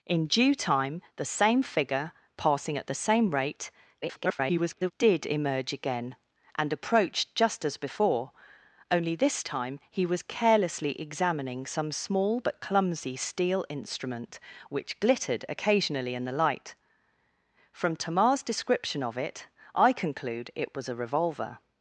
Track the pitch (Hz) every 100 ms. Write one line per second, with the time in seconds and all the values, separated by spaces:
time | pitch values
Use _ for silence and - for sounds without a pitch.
0 | - 170 156 - 262 277 - 135 135 165
1 | _ - 143 - 208 247 254 - 139 135
2 | 156 _ _ - 156 143 - 147 - 139
3 | - 226 214 143 135 - - _ _ _
4 | - - 180 - 135 170 165 - 180 _
5 | 233 170 - 151 147 131 127 139 139 123
6 | 123 131 _ _ _ - 151 151 - 226
7 | 190 - - - 226 - 151 - 139 -
8 | 208 123 131 _ - - _ _ _ 175
9 | 165 165 285 - - 139 123 139 _ -
10 | 175 175 - - 233 220 175 - 147 -
11 | 151 151 180 156 131 127 135 - 156 143
12 | - 190 196 240 - - - 196 190 165
13 | 131 127 - - 180 190 - 147 131 -
14 | 127 120 117 - - - - 139 - -
15 | 220 254 - 113 - - 214 208 - 143
16 | 123 123 127 135 160 - - - _ _
17 | _ _ _ _ _ _ _ - 175 160
18 | - 170 233 269 - 220 - 240 - 147
19 | 123 117 147 - - _ - - 233 247
20 | 165 135 127 117 123 - 143 139 127 120
21 | 117 143 170 135 110 117 _ _